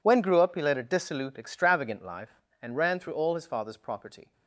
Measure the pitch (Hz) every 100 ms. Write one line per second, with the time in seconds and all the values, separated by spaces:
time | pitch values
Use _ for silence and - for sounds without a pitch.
0 | 214 247 190 175 175 175 147 131 120 180
1 | - 143 135 135 113 - 175 175 120 101
2 | 92 87 107 _ _ _ 120 123 170 180
3 | 175 147 160 170 - 117 107 107 - 107
4 | 110 - - _